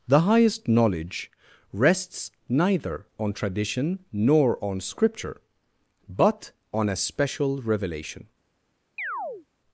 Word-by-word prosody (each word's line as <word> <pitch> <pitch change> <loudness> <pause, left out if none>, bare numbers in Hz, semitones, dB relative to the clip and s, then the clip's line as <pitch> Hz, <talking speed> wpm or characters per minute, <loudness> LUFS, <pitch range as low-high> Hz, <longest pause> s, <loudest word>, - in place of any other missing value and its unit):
The 145 +4 +7
highest 225 +2 +4
knowledge 105 -8 +1 0.4
rests 180 - +1 0.2
neither 165 - 0
on 105 -2 -2
tradition 105 - -3
nor 120 +2 +3
on 95 -2 -3
Scripture, 220 - -2 0.7
but 215 +1 +1 0.2
on 110 -1 +1
a 95 - -2
special 140 - -1
revelation. 95 -9 -4
125 Hz, 90 wpm, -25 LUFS, -, 0.7 s, The